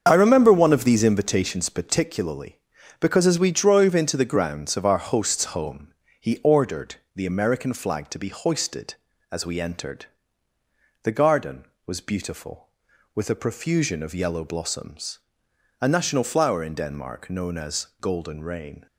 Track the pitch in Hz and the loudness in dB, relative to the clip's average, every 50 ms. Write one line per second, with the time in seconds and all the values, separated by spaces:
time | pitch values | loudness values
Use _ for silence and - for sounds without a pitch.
0 | _ - 165 180 202 226 262 262 240 226 202 170 170 156 151 127 120 123 120 107 | _ 6 6 8 8 6 6 8 8 8 8 8 8 6 6 4 6 4 4 6
1 | 110 110 104 98 98 - - 95 90 - - 92 82 - _ - 87 - - - | 6 4 4 2 0 0 0 0 0 0 -4 -4 -6 -4 _ -8 -6 -2 -2 -2
2 | 160 165 - - 95 80 76 139 139 - _ _ _ _ _ _ - - _ _ | -2 -2 -4 -6 -4 -4 -6 -8 -12 -14 _ _ _ _ _ _ -20 -20 _ _
3 | - 165 - 190 175 185 175 170 185 185 165 - - 202 202 202 196 190 175 170 | -2 2 4 4 4 4 4 4 2 0 0 2 4 6 6 6 6 4 4 2
4 | 160 143 - 135 131 117 - 101 87 76 73 73 73 - - 101 90 101 98 90 | 0 0 0 0 -2 0 2 0 0 0 -4 -8 -8 -6 -6 0 2 2 2 2
5 | - - - 117 101 - - - - - - 85 78 73 67 71 76 _ _ _ | 0 -2 -2 -2 0 -2 -4 -4 -6 -6 -4 -6 -6 -6 -10 -12 -20 _ _ _
6 | _ _ _ _ _ 110 117 - - 151 151 147 131 98 85 73 67 - - _ | _ _ _ _ _ -4 -4 2 4 4 4 4 2 0 -6 -10 -10 -14 -18 _
7 | _ _ _ 95 95 90 90 98 104 113 127 - - 131 117 - - 98 78 76 | _ _ _ -6 -4 -4 -2 0 0 0 -2 -2 -4 -8 -8 -6 -6 -6 -6 -6
8 | 73 _ - 80 98 98 - - - 170 160 - - - - 65 55 - - _ | -8 _ -12 -10 -10 -10 -12 -4 -4 -2 -2 -2 -6 -6 -8 -12 -12 -12 -18 _
9 | _ _ _ _ _ _ 90 85 - 87 85 85 85 85 87 - - 71 67 - | _ _ _ _ _ _ -10 -8 -6 -6 -6 -6 -6 -6 -8 -8 -10 -12 -12 -14
10 | - _ _ _ _ _ _ _ _ _ _ _ _ _ _ _ _ _ _ _ | -18 _ _ _ _ _ _ _ _ _ _ _ _ _ _ _ _ _ _ _
11 | _ 113 110 143 143 156 156 139 - 71 67 67 - _ _ _ _ - 92 - | _ -4 0 4 4 4 4 2 -2 -8 -14 -14 -20 _ _ _ _ -10 -10 -8
12 | _ - 104 92 - - - - - - - - _ _ _ _ _ _ _ _ | _ -4 -4 -4 -4 -8 -12 -12 -14 -16 -16 -16 _ _ _ _ _ _ _ _
13 | _ _ _ 107 104 - 110 - - 120 - - - 160 170 165 151 - 90 78 | _ _ _ -6 -4 -4 -4 -4 -4 -8 -8 -6 -4 -2 0 0 0 -2 -4 -6
14 | 78 78 92 90 92 87 85 82 80 76 82 82 80 - - - - - - - | -8 -8 -6 -4 -4 -4 -4 -6 -8 -8 -8 -8 -6 -8 -8 -10 -10 -16 -16 -14
15 | - - - _ _ _ _ _ _ _ _ _ _ _ _ _ 123 131 156 175 | -14 -14 -14 _ _ _ _ _ _ _ _ _ _ _ _ _ -2 0 0 0
16 | 170 - 147 135 117 - - 160 160 135 101 85 80 80 78 80 80 73 71 73 | -2 -2 -2 -2 -4 -2 0 0 0 0 0 -2 -4 -6 -6 -6 -8 -8 -8 -10
17 | 65 64 60 - - - 90 92 90 90 85 82 78 73 73 - - _ _ _ | -10 -12 -14 -14 -12 -8 -6 -6 -6 -6 -6 -8 -8 -8 -8 -8 -10 _ _ _
18 | - 101 92 87 80 78 76 78 78 85 87 85 76 73 73 82 - _ _ | -4 -4 -4 -4 -6 -10 -12 -10 -10 -10 -10 -10 -12 -14 -18 -20 -20 _ _